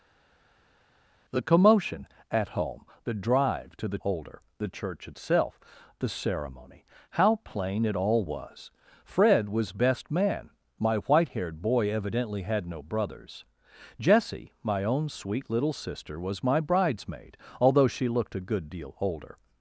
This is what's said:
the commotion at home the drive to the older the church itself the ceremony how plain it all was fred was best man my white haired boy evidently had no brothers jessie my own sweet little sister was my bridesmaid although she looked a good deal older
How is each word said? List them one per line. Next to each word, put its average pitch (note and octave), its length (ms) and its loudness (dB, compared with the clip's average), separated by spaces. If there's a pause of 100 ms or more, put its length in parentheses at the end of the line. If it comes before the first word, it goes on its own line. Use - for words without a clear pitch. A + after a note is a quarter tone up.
(1300)
the B2+ 120 0
commotion G3 680 4 (240)
at A2 180 0
home C2+ 360 -4 (180)
the A#2+ 80 -2
drive A2 640 0
to G#2+ 100 -4
the F#2+ 180 -2
older F2+ 380 -4 (140)
the G#2 120 -4
church - 400 -8
itself - 500 0 (400)
the B2+ 80 -2
ceremony C#2+ 800 -6 (260)
how G#3+ 260 4
plain G2 480 -2
it G#2 120 0
all G#2 260 2
was D2 480 -10 (340)
fred F3+ 460 4
was G2+ 240 -2
best B2 380 0
man D3 400 -2 (260)
my A2 200 0
white D3+ 320 4
haired E2+ 300 -4
boy G#2+ 320 0
evidently G#2 520 -4
had G2 240 -2
no E2 160 -8
brothers D#2 640 -6 (540)
jessie E3+ 640 2
my G2+ 220 0
own C#3 260 0
sweet G#2+ 400 -6
little B2+ 240 0
sister - 460 -8
was F#2+ 240 -4
my C3 180 2
bridesmaid D3+ 720 -2 (240)
although C3+ 280 6
she B2 220 0
looked A#2 260 -2
a F#2+ 60 -2
good F#2 280 -4
deal D#2 320 -10
older F2 380 -4 (220)